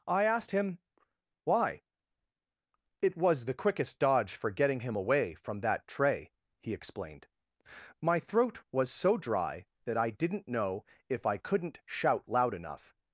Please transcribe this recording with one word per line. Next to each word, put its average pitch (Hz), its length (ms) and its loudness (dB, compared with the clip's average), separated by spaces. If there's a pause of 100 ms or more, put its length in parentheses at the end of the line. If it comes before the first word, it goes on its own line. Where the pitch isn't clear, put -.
I 185 180 2
asked 220 240 0
him 196 300 0 (640)
why? 160 380 2 (1200)
"It 185 140 2
was 165 300 2
the 127 80 -2
quickest - 460 -2
dodge 131 340 4
for - 160 -2
getting 135 300 2
him 113 180 -4
away 104 380 0
from 104 260 -8
that 107 280 -2
tray," 120 440 0 (260)
he 113 160 -8
explained. 82 540 -10 (720)
"My 165 200 2
throat 233 520 -2
was 131 180 0
so 208 280 2
dry 90 480 -2 (180)
that 113 140 -2
I 117 120 2
didn't 170 380 -4
know 107 380 -2 (240)
if 120 160 -4
I 104 120 2
couldn't 175 480 -4
shout - 420 0
loud 120 260 2
enough. 82 400 -12 (200)